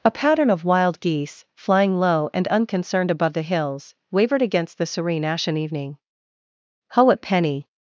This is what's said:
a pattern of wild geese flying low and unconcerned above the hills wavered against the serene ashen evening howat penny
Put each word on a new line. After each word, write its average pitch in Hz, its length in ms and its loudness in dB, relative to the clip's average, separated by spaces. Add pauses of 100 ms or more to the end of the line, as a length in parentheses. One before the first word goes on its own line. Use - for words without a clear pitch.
a 226 60 2
pattern 302 400 0
of 170 160 0
wild 180 340 0
geese 151 540 -4
flying 190 460 2
low 165 340 0
and 180 140 -2
unconcerned 185 640 0
above 160 220 -2
the 160 100 -4
hills 156 500 -4 (160)
wavered 233 320 0
against 180 380 -2
the 170 80 -2
serene 165 360 -4
ashen 160 340 -2
evening 147 400 -6 (1000)
howat 247 260 6
penny 156 460 0 (180)